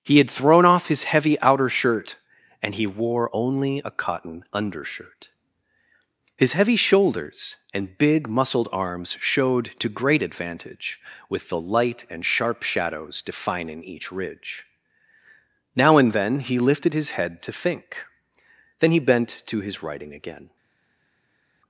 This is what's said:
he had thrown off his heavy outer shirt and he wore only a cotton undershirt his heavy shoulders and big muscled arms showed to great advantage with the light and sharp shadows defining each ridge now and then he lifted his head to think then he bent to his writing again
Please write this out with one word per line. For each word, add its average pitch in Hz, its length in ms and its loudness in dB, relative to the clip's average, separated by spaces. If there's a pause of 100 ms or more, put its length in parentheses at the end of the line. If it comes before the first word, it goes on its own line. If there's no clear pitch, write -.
he 143 140 6
had 135 140 6
thrown 160 340 6
off 180 220 6
his - 180 0
heavy 151 360 2
outer 135 280 4
shirt 117 460 0 (460)
and 104 140 -6
he 107 120 -2
wore 117 440 -2
only 135 520 -2
a - 80 -10
cotton 85 520 -6 (100)
undershirt 92 760 -8 (1040)
his 127 180 2
heavy 202 220 2
shoulders 147 800 0 (160)
and 95 240 -6
big 147 320 2
muscled 120 440 0
arms 87 480 -4
showed 127 580 0
to - 100 -4
great 127 340 0
advantage - 760 -10 (300)
with 95 180 -4
the 87 120 -4
light 113 500 -2
and 82 160 -10
sharp - 360 -2
shadows 80 600 -4
defining 85 600 -6
each 87 280 -14
ridge - 540 -10 (1080)
now 147 220 8
and 127 160 6
then 107 280 0
he 123 180 -2
lifted 143 340 2
his 151 200 -2
head 87 300 -4
to - 100 -10
think - 440 -6 (840)
then 165 120 4
he 165 80 4
bent 120 460 2
to 110 140 -2
his 98 220 -8
writing 76 300 -10
again 76 380 -16 (1200)